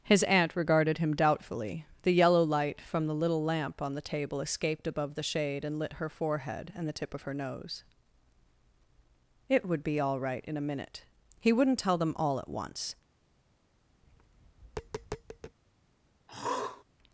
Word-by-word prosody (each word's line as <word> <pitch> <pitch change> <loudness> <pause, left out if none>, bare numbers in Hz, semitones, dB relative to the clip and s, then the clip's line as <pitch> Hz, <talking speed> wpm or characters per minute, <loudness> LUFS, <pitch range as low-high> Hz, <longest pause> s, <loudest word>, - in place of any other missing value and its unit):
His 205 -2 +7
Aunt 180 -3 +5
regarded 155 -2 +4
him 160 -2 +1
doubtfully, 150 -2 +1 0.2
the 180 - +5
yellow 175 -1 +7
light 150 -2 0
from 165 -2 -2
the 155 - -2
little 160 0 +1
lamp 160 -2 -2
on 140 0 -3
the 150 - -6
table 145 -2 -4
escaped 155 +2 -2
above 150 -2 -4
the 155 - -5
shade 145 -1 -1
and 150 0 -4
lit 155 - -4
her 160 -1 -5
forehead 155 +2 -4
and 170 -3 -5
the 150 - -4
tip 150 -2 -7
of 140 - -9
her 140 - -6
nose. 140 -2 -7 1.6
It 265 -6 +4
would 165 -5 -1
be 150 -1 0
all 135 -2 0
right 130 -1 -4
in 155 - -6
a 145 - -4
minute. 145 -3 -6 0.4
He 230 - +5
wouldn't 260 0 +4
tell 185 -3 +2
them 160 -2 0
all 140 -5 0
at - - -12
once. - - -6
155 Hz, 155 wpm, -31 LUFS, 145-165 Hz, 1.6 s, His